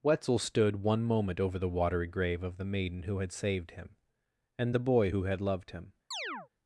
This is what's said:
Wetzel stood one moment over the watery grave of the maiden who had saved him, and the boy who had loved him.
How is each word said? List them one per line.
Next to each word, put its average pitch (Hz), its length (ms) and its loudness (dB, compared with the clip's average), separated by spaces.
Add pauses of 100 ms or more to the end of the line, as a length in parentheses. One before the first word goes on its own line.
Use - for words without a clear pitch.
Wetzel 143 360 2
stood 104 380 2
one 110 260 0
moment 107 360 0
over 95 200 0
the 90 100 0
watery 87 380 0
grave 87 340 -2
of 92 160 -6
the 95 80 -6
maiden 92 380 -4
who 98 160 -2
had 95 120 -4
saved 95 400 -2
him, - 240 -16 (640)
and 120 160 -2
the 123 80 2
boy 120 320 4
who 98 140 0
had 95 180 0
loved 95 300 -2
him. 90 220 -14 (720)